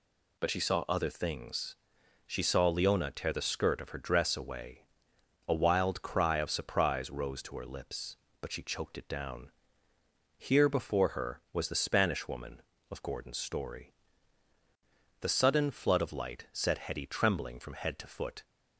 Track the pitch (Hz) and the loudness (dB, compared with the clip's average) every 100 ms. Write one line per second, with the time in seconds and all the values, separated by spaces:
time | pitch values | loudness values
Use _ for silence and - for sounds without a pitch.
0 | _ _ _ _ 82 92 - 90 - 90 | _ _ _ _ -4 -2 2 0 2 0
1 | 78 - 87 71 58 - - - _ _ | 0 -2 -4 -4 -8 -8 -8 -14 _ _
2 | _ _ _ - 87 92 90 85 92 101 | _ _ _ -4 2 4 4 6 4 4
3 | 71 - 82 73 - - 95 69 76 69 | 0 -2 -2 0 -4 2 2 2 -6 -8
4 | - 87 82 - 67 64 60 65 _ _ | 2 4 4 -2 -6 -8 -10 -16 _ _
5 | _ _ _ _ - 82 85 90 92 95 | _ _ _ _ -2 4 4 4 2 -2
6 | - 98 82 78 76 - - - 78 67 | -2 2 2 2 0 -4 -2 2 2 2
7 | 67 71 69 67 - 67 62 67 - - | -4 -4 -4 -4 -8 -10 -8 -10 -8 -10
8 | - - _ _ - - 82 - 80 - | -10 -12 _ _ -8 -8 -6 -6 -6 -8
9 | - 71 69 62 67 _ _ _ _ _ | -8 -6 -6 -8 -12 _ _ _ _ _
10 | _ _ _ _ - 135 147 131 - 101 | _ _ _ _ 2 4 6 2 0 4
11 | 92 - 60 64 _ 87 80 - - 104 | 4 2 -6 -6 _ -2 -2 -2 2 4
12 | 95 73 - 64 57 57 _ _ _ - | 4 2 -4 -8 -8 -14 _ _ _ -8
13 | - 65 62 58 - 78 65 62 64 _ | -6 -6 -8 -8 -6 -4 -6 -10 -16 _
14 | _ _ _ _ _ _ _ _ _ _ | _ _ _ _ _ _ _ _ _ _
15 | _ _ - - 131 147 147 - 110 90 | _ _ -4 4 4 4 0 0 2 4
16 | 85 71 62 62 - - - 78 - 78 | 2 -2 -6 -8 -12 -4 -2 -2 -4 -6
17 | 69 - 110 92 62 60 - 71 82 71 | -6 2 2 2 -4 -8 -12 -6 -6 -6
18 | - - 65 - _ _ _ | -14 -8 -8 -8 _ _ _